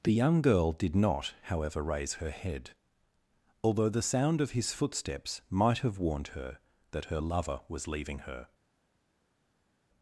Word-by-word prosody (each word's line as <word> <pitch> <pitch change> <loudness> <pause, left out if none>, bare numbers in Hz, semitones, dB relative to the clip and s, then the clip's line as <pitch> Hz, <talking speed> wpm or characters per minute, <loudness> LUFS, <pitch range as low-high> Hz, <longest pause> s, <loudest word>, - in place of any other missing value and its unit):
The 110 - +5
young 140 +10 +5
girl 95 - +5
did 80 +2 -1
not, 105 +1 +2
however, 75 -1 -3
raise 75 -2 -2
her - - -6
head, 65 -2 -7 0.9
although 110 0 +4
the 115 +2 +1
sound 145 +5 +3
of 145 -4 +1
his 120 -2 0
footsteps 140 - -3
might 115 +5 +4
have 115 -7 -1
warned 75 -5 -2
her 65 0 -10 0.3
that - - -5
her 80 - -3
lover 80 -3 -2
was - - -7
leaving 75 -2 -6
her. - - -12
95 Hz, 150 wpm, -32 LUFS, 75-115 Hz, 0.9 s, The